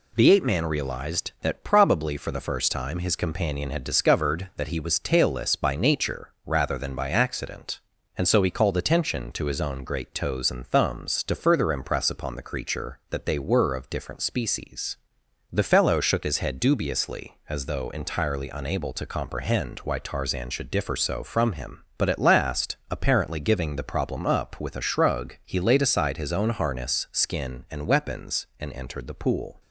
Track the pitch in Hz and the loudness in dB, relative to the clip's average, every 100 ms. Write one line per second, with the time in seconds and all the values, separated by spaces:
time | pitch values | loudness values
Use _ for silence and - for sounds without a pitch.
0 | _ - 127 196 131 90 82 76 67 64 | _ 6 8 8 6 0 2 0 -2 -4
1 | 71 85 - _ - - - 208 185 87 | -4 -4 -6 _ -4 -2 4 6 6 4
2 | 78 73 - 69 - 67 - - 65 85 | 0 -4 -4 -4 -4 -2 -2 -2 -4 -2
3 | 87 82 85 78 82 71 71 69 67 - | -2 -2 -2 0 -2 -2 -2 -4 -2 2
4 | - 117 76 80 101 - 76 80 78 - | 4 4 2 0 -4 -6 -2 -2 -2 -4
5 | - 170 113 65 - - 71 71 123 151 | 2 4 4 0 -4 0 0 2 0 2
6 | - - - _ - 80 73 67 67 65 | -2 -6 -12 _ -2 0 2 -2 -4 -4
7 | 67 90 123 - - - - - _ _ | 0 0 0 -2 -8 -10 -10 -12 _ _
8 | _ - 92 107 95 - 104 87 - 170 | _ -4 2 4 4 4 2 2 2 2
9 | 160 67 58 - 73 69 76 67 65 69 | 2 -4 -6 -4 -2 0 -2 -2 -4 -4
10 | 64 - 76 65 64 64 65 139 87 58 | -4 -4 -2 0 -2 -4 0 2 2 -2
11 | 50 - - 92 165 165 92 69 65 71 | -6 -6 -2 0 4 4 2 0 0 -2
12 | - - 65 60 - 67 - - 58 - | 0 -4 -6 -6 -6 -6 -4 -6 -6 -10
13 | _ 76 - 76 71 123 85 65 65 73 | _ -4 0 -2 2 4 4 0 -4 -6
14 | - - - 123 113 - - - - - | -6 -8 -4 -2 -2 -4 -6 -10 -10 -10
15 | _ _ _ _ _ 92 - 190 165 80 | _ _ _ _ _ -2 4 6 6 4
16 | - 90 76 - 76 65 127 131 73 65 | 2 0 0 -2 -2 2 2 2 0 -2
17 | - 53 - _ - 76 69 71 64 76 | -4 -8 -10 _ -6 -4 -2 -4 -4 -6
18 | 73 - 78 69 69 71 69 92 73 - | -4 -2 0 -2 -4 -4 -2 -2 -2 -6
19 | - - 69 62 - 113 65 52 73 69 | -4 -4 -4 -4 0 0 0 -6 -4 -4
20 | - 71 69 69 62 - 64 98 - 65 | -4 -4 -2 -4 -6 -8 -2 -2 -2 -4
21 | - 60 - 117 117 73 53 - - _ | -2 -4 -2 2 2 0 -8 -12 -20 _
22 | 90 - 135 175 69 - - - - - | 0 4 6 6 4 -2 -6 -10 -8 0
23 | - 120 - 80 76 101 78 71 69 76 | 4 4 2 -2 2 2 2 -2 -2 -2
24 | 67 67 95 139 60 - 76 69 - - | -2 -2 0 0 -2 -6 -6 -4 -4 2
25 | 156 64 62 - - 92 92 135 139 104 | 2 0 -6 -12 -4 0 4 4 4 2
26 | 73 67 71 85 110 113 78 64 62 - | 0 -2 -2 0 0 0 -2 -2 -4 -4
27 | - - - 80 65 62 - 76 78 143 | -4 -4 -2 -2 -4 -8 -8 -6 0 0
28 | - 53 50 - - _ 76 62 64 - | 0 -8 -6 -8 -8 _ -10 -8 -8 -8
29 | 64 - 131 90 50 - _ | -10 -4 -2 -2 -4 -12 _